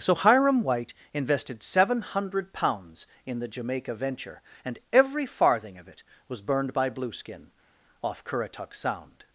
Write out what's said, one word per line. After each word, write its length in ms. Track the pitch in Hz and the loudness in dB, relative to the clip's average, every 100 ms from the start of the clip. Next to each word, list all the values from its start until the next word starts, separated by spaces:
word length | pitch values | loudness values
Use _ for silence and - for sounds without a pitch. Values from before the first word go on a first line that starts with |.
So 140 | - | 2
Hiram 480 | 170 202 254 277 262 | 4 6 6 6 2
White 320 | 151 120 120 - - | 2 0 -2 -14 -8
invested 480 | 147 131 143 - 117 | -4 0 0 0 -2
seven 400 | - 185 202 247 | 2 4 4 2
hundred 520 | - 196 196 196 180 | -2 -4 -2 -4 -6
pounds 520 | - 156 104 87 82 - _ | -2 -2 -2 -6 -10 -10 _
in 140 | - 120 | -8 -6
the 100 | 120 | -6
Jamaica 460 | 127 120 131 127 | -6 -4 -4 -6
venture 480 | 110 135 127 - - _ - | -4 -4 -6 -10 -14 _ -12
and 160 | 127 120 _ | -10 -10 _
every 340 | 247 269 285 269 | 4 4 -2 -6
farthing 500 | - 160 117 104 92 | 2 4 4 -2 -16
of 120 | 87 | -18
it 160 | 90 _ - _ | -20 _ -20 _
was 120 | 120 | -8
burned 320 | 101 135 135 | -2 -2 0
by 160 | 131 131 | -2 -2
Blueskin, 580 | 120 127 - - 90 76 _ _ _ _ _ | -2 -6 -6 -10 -14 -16 _ _ _ _ _
off 220 | 113 - | -6 -6
Currituck 500 | - 127 107 - 98 | -6 -4 -4 -8 -10
Sound. 500 | - 131 98 71 _ - | -4 -4 -4 -12 _ -20